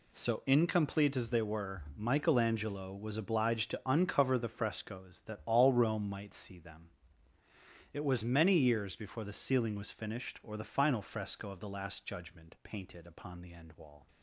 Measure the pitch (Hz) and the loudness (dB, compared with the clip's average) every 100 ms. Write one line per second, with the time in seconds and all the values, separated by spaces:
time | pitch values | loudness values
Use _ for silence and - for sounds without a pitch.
0 | _ - - 113 - 139 165 175 147 - | _ -6 -2 -2 4 4 6 4 2 4
1 | 147 131 113 117 107 107 98 95 76 104 | 2 2 0 0 0 -2 -4 -6 -10 -4
2 | 110 143 170 127 113 113 107 98 95 98 | 0 2 4 4 4 2 -2 -4 -8 -6
3 | 107 107 101 110 110 113 - - 123 143 | -6 -4 0 2 2 0 -2 -4 2 2
4 | 180 - 131 127 113 - 110 - - 95 | 4 2 4 2 -2 -2 -2 -2 -8 -12
5 | 95 - - 107 - 117 131 123 113 110 | -12 -16 -10 -8 2 6 6 6 4 2
6 | 104 98 104 - - 90 82 78 85 _ | -2 -4 -6 -6 -6 -10 -14 -16 -20 _
7 | _ _ _ _ _ - - - - 143 | _ _ _ _ _ -20 -20 -20 -10 -2
8 | 147 123 113 135 180 180 127 113 98 - | 2 2 2 4 6 6 6 4 0 -8
9 | 104 - 104 - - 131 113 101 101 - | -8 -6 -6 -4 2 2 2 -2 -6 -6
10 | 107 117 - - 107 107 104 - 147 120 | -4 -4 -6 -12 -10 -8 -4 2 2 2
11 | - 113 95 - 104 95 104 98 95 - | -2 -6 -6 -6 -6 -8 -6 -4 -4 -6
12 | - 95 85 - 80 - - 104 90 87 | -8 -8 -10 -16 -18 -20 -10 -8 -8 -12
13 | 85 - 95 87 87 85 80 78 78 73 | -14 -14 -12 -10 -10 -12 -14 -16 -16 -18
14 | - _ | -20 _